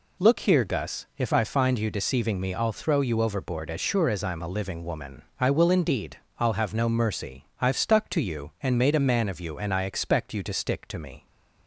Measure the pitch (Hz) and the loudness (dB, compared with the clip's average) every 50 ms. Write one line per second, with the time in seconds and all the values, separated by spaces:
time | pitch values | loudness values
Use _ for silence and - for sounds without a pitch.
0 | _ _ _ _ 175 214 240 - - - 175 135 110 - 95 78 76 78 - - | _ _ _ _ 4 4 4 6 4 4 4 4 4 2 0 -2 -2 -4 -8 -10
1 | - _ _ - 131 - 156 131 110 - - 143 127 131 127 107 107 107 85 101 | -12 _ _ -4 -2 2 2 0 0 2 2 2 2 2 2 2 0 -2 -2 -2
2 | - - - 123 107 113 101 92 95 95 92 - 117 113 107 - - 160 147 143 | -2 0 0 0 0 0 0 0 -2 -2 -2 0 -2 -2 -2 -2 -2 0 2 2
3 | 143 123 117 110 113 110 98 98 - - 87 78 80 78 82 - - - - 196 | 2 2 2 2 0 0 0 -4 -4 -4 -6 -6 -4 -6 -6 -4 -4 -2 0 2
4 | 170 127 107 92 101 92 87 82 85 85 92 107 98 92 85 82 85 85 82 78 | 2 2 0 0 -2 -4 -4 -4 -4 -4 -2 -2 -2 -2 -4 -6 -4 -6 -6 -6
5 | 71 67 67 67 - _ _ _ 131 131 139 151 170 170 180 185 165 170 143 113 | -6 -10 -12 -16 -18 _ _ _ 0 2 4 4 4 4 4 2 2 2 0 -2
6 | 87 73 - - _ _ _ - 120 117 107 101 110 95 95 110 117 117 117 113 | -2 -8 -12 -18 _ _ _ -2 0 0 2 0 -2 0 0 0 0 2 2 2
7 | 117 110 - - 92 69 65 67 _ _ _ _ 127 127 139 - - - 220 214 | 0 0 -2 -4 -8 -10 -12 -14 _ _ _ _ 0 0 0 0 2 4 4 2
8 | - _ - 180 123 92 78 73 71 71 _ _ - 131 127 120 123 139 147 151 | 2 _ -2 -2 -2 0 -4 -4 -6 -10 _ _ -2 0 2 4 4 4 4 2
9 | 139 131 123 117 110 101 92 - 87 82 76 - 104 101 98 95 95 98 - - | 2 2 2 2 0 -2 -2 -4 -6 -6 -6 -4 -2 -2 0 0 -2 -2 -4 -6
10 | - - 156 123 - - - 104 90 - 95 - - - 104 - - _ - 90 | -2 0 0 0 0 -2 -6 -6 -4 -4 -6 -4 -2 -2 -4 -4 -6 _ -8 -8
11 | 78 69 64 - _ _ _ _ _ _ _ _ _ | -8 -8 -12 -16 _ _ _ _ _ _ _ _ _